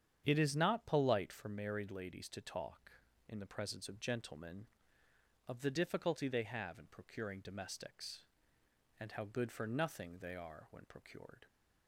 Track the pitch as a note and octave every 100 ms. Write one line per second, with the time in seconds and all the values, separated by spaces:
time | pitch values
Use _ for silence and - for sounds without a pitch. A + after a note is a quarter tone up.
0 | _ _ - D3 D3 C#3+ F3 A3+ - D3+
1 | C3 G#2+ F2+ - G#2+ G#2 G#2 G#2 G2 F#2+
2 | F2+ F#2+ - - - F2+ C#2 - - -
3 | _ _ - A2 G2 - G2+ F#2+ - G2+
4 | - A#2+ - D2+ E2 F#2 G#2+ _ _ _
5 | _ _ _ _ - B2+ C#3 C3+ F3 F3
6 | F3 D#3 C3+ B2 G#2+ A#2+ F#2 E2+ D2 -
7 | - - G#2+ G2 G2 G2 F#2 - - -
8 | - - - _ _ _ _ _ _ _
9 | A2 - G#2 B2 A#2+ - A2 B2+ D#3+ -
10 | F2 F2+ F2+ F2+ E2+ D2+ - - - -
11 | - - - - - _ _ _